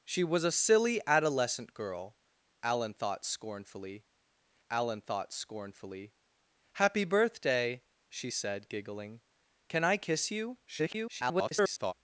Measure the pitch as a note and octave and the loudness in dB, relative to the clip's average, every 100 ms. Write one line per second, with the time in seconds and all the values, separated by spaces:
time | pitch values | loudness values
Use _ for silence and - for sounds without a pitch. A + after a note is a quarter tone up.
0 | - F#3 E3+ E3+ E3 - - A3 A#3 A#3 | -4 -2 2 2 2 2 6 6 6 0
1 | - D#3 D#3 C3+ A#2+ - A#2 - G#2 F2 | 4 4 6 2 0 -2 -8 -8 -6 -6
2 | F#2+ _ _ _ _ _ A#2+ A#2+ A2+ G#2 | -10 _ _ _ _ _ 0 0 -2 -2
3 | G#2+ F#2+ - - A2 G2+ G2 G2+ F#2+ G2+ | -4 -2 -6 -6 -6 -10 -10 -12 -10 -12
4 | _ _ _ _ _ _ _ A#2 A#2+ G#2+ | _ _ _ _ _ _ _ 0 0 -2
5 | - G2+ - - - A2 G2+ - G2 F#2+ | -4 -4 -4 -8 -8 -10 -10 -12 -12 -10
6 | G#2 _ _ _ _ _ _ - G3 G#3 | -12 _ _ _ _ _ _ 2 2 4
7 | F#3+ G3 A3+ - C#3+ B2+ A#2+ B2 _ _ | 2 4 2 2 2 2 2 -4 _ _
8 | _ - B2 - G#2 G2+ G#2 G#2+ G#2 G#2 | _ -8 -6 -4 -4 -6 -6 -8 -6 -10
9 | G#2 A#2 _ _ _ _ _ E3 E3+ G3+ | -10 -14 _ _ _ _ _ 2 2 2
10 | - D#3 - G#3+ A3+ B3+ - - D#3+ G#3+ | 2 0 0 -4 -6 -10 -14 -4 -2 -2
11 | A3+ - - E3+ G3 - G3 - F#2+ - | -6 -2 0 2 0 2 2 2 -4 -4